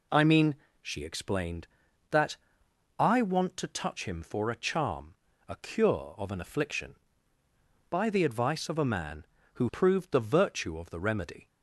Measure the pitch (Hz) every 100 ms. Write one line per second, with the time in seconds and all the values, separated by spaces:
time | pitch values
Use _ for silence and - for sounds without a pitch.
0 | _ 147 156 160 156 139 _ _ - -
1 | 73 - - 98 85 85 - _ _ _
2 | _ 151 151 - _ _ _ _ _ -
3 | 160 247 208 185 185 - - - - -
4 | - 82 82 104 107 113 - 165 131 71
5 | 73 _ _ _ - 85 - - 220 92
6 | 69 92 98 95 - - 151 - 73 -
7 | _ _ _ _ _ _ _ _ _ 175
8 | 220 202 156 113 120 156 - 156 139 98
9 | 76 78 - _ _ - 120 - 185 190
10 | - 135 110 151 190 - - 80 87 85
11 | 101 107 82 - _ _